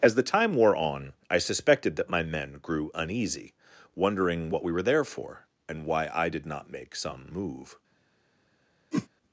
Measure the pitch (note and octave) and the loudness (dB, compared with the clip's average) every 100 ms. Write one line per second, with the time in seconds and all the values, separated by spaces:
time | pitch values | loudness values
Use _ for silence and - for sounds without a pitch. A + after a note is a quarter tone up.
0 | B2+ A2 B2+ G3+ A3+ C#3+ A2 D#2 D#2 C#2+ | 6 6 2 2 4 6 6 6 0 -2
1 | C2+ - _ F2+ - G#2 - C#3+ - D#2 | -10 -16 _ 0 2 0 4 4 4 -2
2 | - F2 E2 D#2 C#2 C#2 - D#2 D2+ D#2+ | -2 -2 -2 -4 -6 -10 -4 -4 -4 -6
3 | E2 A#2 G2 - - _ _ - - - | -4 -2 -4 -4 -12 _ _ -20 -18 0
4 | G2 G2 F2+ E2+ D#2+ D#2+ F2+ E2+ G2+ D3+ | 0 2 0 0 -2 -2 -2 0 2 0
5 | C#3 - - - _ _ - D#2 D2+ D#2+ | 0 -8 -12 -16 _ _ -12 -10 -2 -2
6 | D#2 E2 E2 D2+ D2 D2 - C2+ B1+ - | 0 -2 -2 -2 -8 -10 -10 -14 -12 -10
7 | D2+ C2 C2+ E2 F#2+ C2 C2 - _ _ | -10 -10 -12 -8 -8 -8 -16 -20 _ _
8 | _ _ _ _ _ _ _ _ _ D4+ | _ _ _ _ _ _ _ _ _ -4
9 | - _ _ | -4 _ _